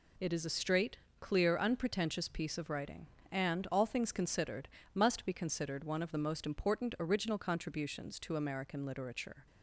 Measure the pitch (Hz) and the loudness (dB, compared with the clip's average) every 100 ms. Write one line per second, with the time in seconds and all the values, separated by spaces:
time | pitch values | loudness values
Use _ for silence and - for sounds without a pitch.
0 | _ - 180 165 160 - - 185 226 - | _ -4 0 0 0 -2 4 4 4 -4
1 | - _ - 190 170 170 208 247 247 - | -20 _ 2 6 6 6 2 2 2 2
2 | 160 - 170 - 156 - 156 147 139 76 | 0 0 -4 -4 -4 -4 -4 -4 -4 -10
3 | 160 - - 190 185 170 190 185 220 247 | -14 -18 -6 0 2 2 2 4 4 2
4 | 226 - 175 - 156 113 - - - 190 | 0 0 0 0 -2 -4 -10 -18 -8 2
5 | 165 - - 180 160 - 143 139 151 156 | 4 4 -4 -4 -4 -2 -4 -4 -4 -4
6 | 165 151 151 160 151 147 202 214 247 - | -2 0 0 -2 -4 -2 0 0 -2 -4
7 | 165 208 226 208 - 185 - 151 147 - | 0 0 0 -4 -2 -2 -2 -4 -4 -6
8 | - - - 156 147 135 131 143 139 131 | -10 -10 -4 -2 -2 -4 -6 -6 -6 -6
9 | 127 117 - - - _ | -6 -8 -10 -12 -20 _